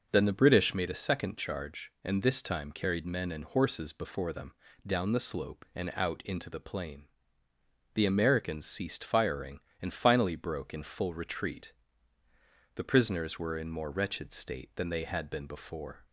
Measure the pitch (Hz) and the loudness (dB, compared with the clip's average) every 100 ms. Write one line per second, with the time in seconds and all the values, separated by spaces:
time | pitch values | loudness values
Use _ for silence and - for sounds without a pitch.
0 | _ 104 101 95 139 117 - 98 90 - | _ 4 4 6 8 8 6 0 -4 -2
1 | - 139 95 - - 71 73 - - _ | 0 0 -2 -4 -4 -4 -6 -10 -16 _
2 | - 98 123 131 - 80 73 - 92 85 | -2 2 2 0 -2 -4 -4 -4 -2 -2
3 | 82 90 90 80 76 131 131 - 80 - | -2 -4 -4 -6 -2 2 2 2 -6 -8
4 | 87 - 85 78 - _ - - 95 90 | -8 -4 -4 -4 -10 _ -20 -16 -2 0
5 | 95 120 - 90 69 - - - 90 - | 2 2 0 -2 -6 -10 -12 -6 -6 0
6 | 92 80 - 90 82 80 - 98 85 71 | -2 -2 -6 -6 -6 -10 -8 -8 -8 -12
7 | 73 _ _ _ _ _ _ _ _ - | -18 _ _ _ _ _ _ _ _ 2
8 | 101 98 113 127 - 78 - - 85 - | 4 6 6 4 0 -6 -4 -4 -4 -6
9 | - 113 107 71 67 69 _ _ 92 - | 2 2 2 0 -6 -12 _ _ -8 4
10 | 123 123 98 80 87 73 71 78 76 - | 6 8 4 0 -4 -4 -6 -10 -10 -4
11 | 95 80 82 - 90 69 - _ _ _ | -4 -2 -6 -4 -4 -4 -14 _ _ _
12 | _ _ _ _ _ _ _ - 92 135 | _ _ _ _ _ _ _ -10 4 4
13 | 113 90 80 - 82 80 80 80 78 85 | 4 -2 -4 -4 -4 -4 -4 -4 -4 -2
14 | 98 - 71 - - 64 - - 87 82 | -2 -4 -6 -6 -4 -8 -8 -6 -2 -2
15 | 80 87 76 78 73 76 - 80 71 - | -2 -6 -4 -8 -8 -12 -10 -10 -10 -12
16 | - | -20